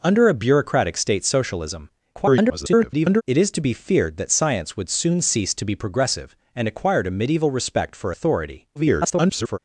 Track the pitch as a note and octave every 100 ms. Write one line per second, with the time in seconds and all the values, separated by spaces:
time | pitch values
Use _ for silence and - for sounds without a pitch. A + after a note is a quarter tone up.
0 | E3+ G#3 A#3 C3 A2+ C#3+ C#3 C#3 F2+ -
1 | - G2+ - C3+ B2 F#2 D#2 D#2+ D2+ _
2 | _ - - C3 A3 - - A#3 A3 D3
3 | E3 G#3 F3 C3+ G3 - C3+ A2 - F3+
4 | E2 D#2+ - - D#3 A2 D#2 - F2+ -
5 | E3+ F3 - A#2 F#2 - G#2 G2+ A2 F#2+
6 | B2+ - C2+ _ _ B2 A2 - F#3+ F3
7 | F#2 F#2+ B2+ D#3+ D3+ B2+ - A2 D#2+ -
8 | G2 E2+ E3 G#2+ D2+ C2+ _ C#3+ D3+ D#2+
9 | - F2+ F2 - A#2 G2